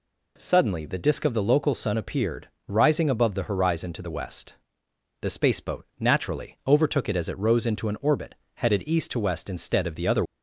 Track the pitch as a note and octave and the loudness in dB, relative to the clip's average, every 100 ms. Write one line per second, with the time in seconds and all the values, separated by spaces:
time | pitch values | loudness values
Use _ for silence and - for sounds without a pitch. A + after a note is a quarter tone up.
0 | _ _ _ _ - F3+ B2+ E2+ D2+ F2+ | _ _ _ _ 2 2 4 -2 -4 0
1 | C#3+ D3 D3 A2+ G2+ C#3 D3 B2+ A2 A2 | 0 2 0 0 2 2 2 0 0 -2
2 | - C#3+ F#2+ B1+ - _ - G2+ C3+ D3+ | -2 -2 -2 -4 -12 _ -4 2 4 4
3 | D#3 A#2 A2+ F#2+ F2 G2 F#2 F2 F2+ E2+ | 0 2 2 0 -2 0 2 0 -4 -8
4 | F2 D2+ C#2 - - - _ _ _ _ | -6 -6 -6 -8 -12 -20 _ _ _ _
5 | _ _ G2 - C#3+ - - C#2+ - _ | _ _ -4 2 2 2 -2 -6 -8 _
6 | A#2 C#3 - D2+ A#1+ _ - C#3+ D#3 C#3 | 0 0 -2 -6 -8 _ 2 2 4 0
7 | - F2+ F2+ D2 G#2+ A#2 A#2 G#2+ G#2+ G#2+ | 0 -2 -2 -2 2 2 2 -2 -4 -2
8 | C#3+ A#2 - - _ - A#2+ G2+ - E3 | -2 -2 -4 -16 _ -4 0 0 0 0
9 | - B2 G2+ E2+ - F2+ - G#2+ E2+ D#2+ | 0 -2 0 -2 -4 -4 0 0 -2 -2
10 | F2 A2+ F2 _ | 0 0 -2 _